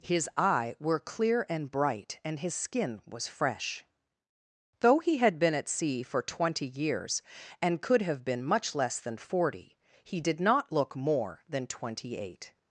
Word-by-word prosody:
His 175 -3 +1
eye 120 -12 +3
were 160 +1 +1
clear 230 +7 +1
and 155 -4 -4
bright 135 -6 -1
and 155 -1 -5
his 180 0 -3
skin 165 - -2
was - - -6
fresh. - - -2 0.9
Though 245 +5 +8
he 335 -2 +2
had 230 - +5
been 170 0 +4
at 145 - -2
sea 140 -7 0
for 125 - -2
twenty 165 -4 -1
years 140 +4 -1 0.4
and 170 -1 +1
could 250 -2 +5
have 155 -10 -3
been 125 -1 -2
much 215 - +1
less 130 -5 0
than 115 -2 -7
forty 165 - -2 0.3
he 180 - -5
did 165 0 0
not 230 +8 +4
look 145 -4 0
more 145 +3 -1
than 135 -5 -4
twenty 120 0 -7
eight. 95 -4 -11
155 Hz, 170 wpm, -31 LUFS, 130-180 Hz, 0.9 s, Though